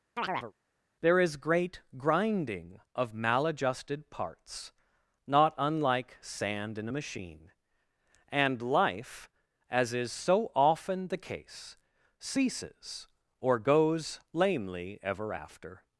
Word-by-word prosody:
There 175 +3 +6
is 170 -5 +2
great 170 +5 0 0.2
grinding 145 - 0
of 125 -3 -2
maladjusted 135 +4 -1
parts, - - -9 0.5
not 150 +4 +5
unlike 140 -3 0
sand 105 +2 -5
in 110 +1 -6
a - - -6
machine, 90 - -8 0.8
and 135 -4 +2
life, 120 - 0 0.4
as 125 -1 +1
is 120 -1 -2
so 190 - +2
often 165 +6 +3
the 190 - -4
case, - - -12 0.4
ceases 265 -4 -3 0.3
or 125 0 +3
goes 155 +6 +3
lamely 105 - -1
ever 105 +2 -4
after. - - -13
140 Hz, 100 wpm, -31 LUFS, 110-160 Hz, 0.8 s, There